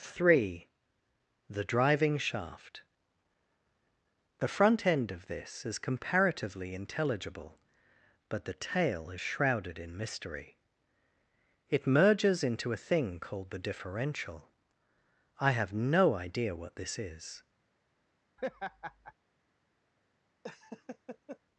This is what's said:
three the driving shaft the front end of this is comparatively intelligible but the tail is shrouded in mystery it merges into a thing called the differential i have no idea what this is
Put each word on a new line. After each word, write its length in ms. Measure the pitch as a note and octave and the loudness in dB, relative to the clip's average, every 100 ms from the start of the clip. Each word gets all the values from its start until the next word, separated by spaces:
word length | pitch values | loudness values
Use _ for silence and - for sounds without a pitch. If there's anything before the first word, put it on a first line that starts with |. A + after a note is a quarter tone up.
three 640 | - - F3 D#3 G2+ F2 - _ _ _ _ _ _ _ _ | -16 4 8 8 6 -4 -14 _ _ _ _ _ _ _ _
the 160 | G2+ | -6
driving 540 | G2 A#2+ C3+ D3 D3+ D3 | 0 4 4 4 4 2
shaft 640 | - A2 E2 D#2 - - _ _ _ _ _ _ _ _ _ _ _ _ _ _ _ _ | -2 -4 -8 -12 -16 -20 _ _ _ _ _ _ _ _ _ _ _ _ _ _ _ _
the 80 | E3 | -4
front 400 | - G3+ A3+ F#3 | 6 6 6 4
end 240 | D3+ A2 | 2 0
of 160 | F2+ - | -6 -8
this 360 | D#2 - - | -8 -8 -10
is 140 | A#2 G#2 | -8 -6
comparatively 960 | - B2+ - F3+ F#3+ - G#2+ F#2+ F#2 | -4 -4 0 2 2 0 -8 -6 -8
intelligible 840 | F#2 G2+ - D3+ G#2 - - D2+ - _ _ _ _ _ _ _ | -8 -6 -2 -2 -2 -6 -10 -14 -18 _ _ _ _ _ _ _
but 180 | G#2+ | -6
the 100 | - | -6
tail 560 | - - F#3 D#3+ F2 D#2+ | -8 -4 0 0 0 -6
is 100 | F#2 | -8
shrouded 580 | - - C#3 A#2 F2+ E2+ | -8 0 0 0 -4 -10
in 200 | E2+ F2 | -10 -8
mystery 600 | A2 - E2+ D2 C#2+ _ _ _ _ _ _ _ _ _ _ _ _ | -8 -8 -10 -10 -12 _ _ _ _ _ _ _ _ _ _ _ _
it 160 | C#3+ | 0
merges 600 | - C3+ G3 G#3 G3+ F3+ | 4 6 6 6 4 2
into 260 | C3 A2+ A#2+ | 0 0 -2
a 120 | A2 | -4
thing 360 | - E3+ A2 F2 | 0 0 0 -6
called 300 | - G2+ F#2+ | -8 -8 -8
the 100 | G2 | -8
differential 920 | G2+ - F#2 G2+ C#3 C#3+ - E2 - _ _ _ _ _ _ _ _ - | -6 -8 -8 -4 -4 -6 -10 -12 -18 _ _ _ _ _ _ _ _ -2
i 140 | C#3 | 0
have 220 | A#2+ F#2+ | 2 -2
no 400 | G#2 B2 E3 F#3 | 0 2 4 4
idea 420 | G2 F2+ A#2+ A2+ | 4 -4 -2 -2
what 220 | E2+ E2+ - | -4 -10 -10
this 200 | F#2 - | -10 -8
is 460 | F#2 D#2+ - - _ _ _ _ _ _ _ _ _ _ C4+ - G3 _ E3 _ - _ _ _ _ _ _ _ _ _ _ _ _ _ A3+ - _ A3 - A#3 - - - B3+ _ | -10 -12 -16 -18 _ _ _ _ _ _ _ _ _ _ -10 -8 -12 _ -16 _ -20 _ _ _ _ _ _ _ _ _ _ _ _ _ -18 -18 _ -18 -16 -18 -16 -20 -18 -20 _